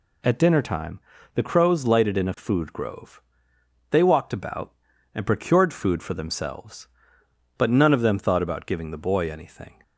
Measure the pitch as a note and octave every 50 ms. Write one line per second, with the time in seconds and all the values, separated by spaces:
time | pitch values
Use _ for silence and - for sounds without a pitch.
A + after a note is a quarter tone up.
0 | _ _ _ _ - B2+ B2 - E3 F3 E3 D3+ B2+ - - D#2+ D#2 E2 E2 -
1 | _ _ - - - _ _ - A2 - - E3+ E3+ F3 F3+ D#3+ C3 A#2 A2+ A2+
2 | A2 G#2+ F#2+ G2 F#2 F#2+ F2+ - - - G#2 F2+ D#2+ C#2+ _ - C#2+ A1+ - -
3 | - - - - _ _ _ _ _ _ _ _ _ _ _ _ _ _ - D#3
4 | F3 F#3 E3 C#3 - - - G2+ - - - - - - _ _ _ _ _ _
5 | _ _ _ G#2+ G2 - G#2+ - - - E3 F3+ F#3 E3 - - - G2 F2 D#2+
6 | - - F2+ E2 D#2 D#2+ - - D#2+ C#2+ - - - G#2+ - - - _ _ _
7 | _ _ _ _ _ _ _ _ _ _ _ _ A#2+ A2+ A#2+ C3 D3+ D3+ D3 B2
8 | A#2 A2 G#2 G2 - G#2 F2+ F2 F2 E2 D#2+ D#2 - - F#2+ E2 E2 D#2 D#2+ D#2
9 | D#2 F2+ G2 F#2+ E2+ D#2+ D#2 D#2 - - - - - - - _ _ _ _